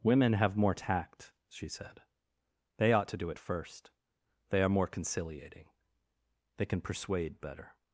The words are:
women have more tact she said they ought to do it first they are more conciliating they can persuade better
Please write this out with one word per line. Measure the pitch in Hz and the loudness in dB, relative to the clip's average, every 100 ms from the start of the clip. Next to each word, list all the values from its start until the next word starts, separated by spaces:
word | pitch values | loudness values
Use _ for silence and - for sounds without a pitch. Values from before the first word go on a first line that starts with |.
women | 110 131 123 | 4 4 4
have | 104 104 104 | 4 2 4
more | 104 | 2
tact | - - 92 - - - _ _ | 2 -2 -2 -2 -16 -20 _ _
she | - - | -12 -12
said | - - - _ _ _ _ _ _ _ _ | -10 -14 -18 _ _ _ _ _ _ _ _
they | 110 | 4
ought | 110 101 | 4 2
to | 90 | -6
do | 85 | -6
it | 78 | -8
first | - 87 76 - - _ _ _ _ _ _ | -6 -6 -6 -18 -20 _ _ _ _ _ _
they | 98 | 2
are | 95 | 4
more | 98 90 | 2 0
conciliating | - 85 - 82 76 - - - _ _ _ _ _ _ _ _ - | -4 -6 -6 -8 -10 -14 -20 -20 _ _ _ _ _ _ _ _ -6
they | |
can | 101 92 | -2 -2
persuade | - - - 92 80 71 | -4 -10 -4 -2 -2 -8
better | 73 69 - _ _ | -12 -12 -18 _ _